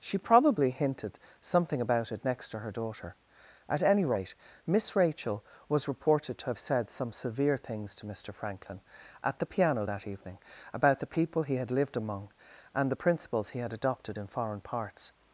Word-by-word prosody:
She 195 - -1
probably 230 - +6
hinted 135 0 -3 0.2
something 170 -5 +2
about 120 -3 +1
it 110 - -7
next 130 -1 -1
to 110 - -6
her 110 0 -7
daughter. 110 -5 -7 0.5
At - - +1
any 200 0 +6
rate, 100 - -1 0.3
Miss 210 +7 +4
Rachel 155 - +1 0.2
was 150 -1 +3
reported 150 +2 +1
to - - -5
have 125 - -2
said 120 -4 0
some 130 -3 -3
severe 140 +5 +1
things 105 -5 -5
to 105 - -9
Mister 105 0 -5
Franklin, 100 -2 -9 0.4
at - - -1
the - - -1
piano 150 - +2
that 100 0 -5
evening, 100 -1 -11 0.3
about 140 -2 +4
the - - -7
people 165 0 +1
he 140 -3 -1
had 125 -1 -4
lived 140 0 +1
among, 105 -3 -5 0.4
and 135 -1 +1
the 135 - -3
principles 160 - +2
he 125 - -7
had 120 -1 -5
adopted 115 -3 -3
in 105 -1 -7
foreign 105 -2 -4
parts. - - -5
125 Hz, 185 wpm, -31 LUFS, 105-150 Hz, 0.5 s, probably